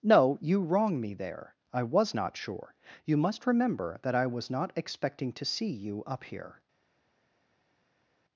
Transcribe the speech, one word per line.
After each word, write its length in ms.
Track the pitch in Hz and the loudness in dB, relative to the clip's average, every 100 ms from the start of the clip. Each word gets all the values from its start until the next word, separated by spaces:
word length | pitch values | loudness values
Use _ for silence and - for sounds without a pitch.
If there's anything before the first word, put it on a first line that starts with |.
"No, 360 | 214 202 131 143 | 8 8 8 2
you 220 | 151 196 | 2 2
wrong 360 | 170 190 214 151 | 2 2 2 0
me 140 | 110 | -2
there! 420 | 95 92 80 - _ _ | -4 -6 -8 -12 _ _
I 80 | 123 | -4
was 320 | 120 165 214 | 2 2 2
not 200 | 117 90 | 0 -2
sure. 400 | - - 95 - _ - - | -4 -8 -10 -12 _ -20 -12
You 140 | - 147 | 0 2
must 280 | 170 214 247 | 2 0 0
remember 540 | 240 247 151 87 85 | 2 2 -2 -4 -4
that 120 | 131 | -2
I 120 | 123 127 | 0 0
was 240 | 120 - | -2 -4
not 220 | 135 175 | -4 -2
expecting 580 | - - - 139 - 131 | -6 -8 -6 -6 -4 -6
to 100 | - | -4
see 260 | 139 - 220 | -6 -4 -4
you 340 | 117 104 104 - | -6 -6 -8 -6
up 180 | 131 | -10
here. 380 | - 95 90 - _ _ _ _ _ _ _ _ _ _ _ _ _ _ _ _ _ | -8 -12 -12 -16 _ _ _ _ _ _ _ _ _ _ _ _ _ _ _ _ _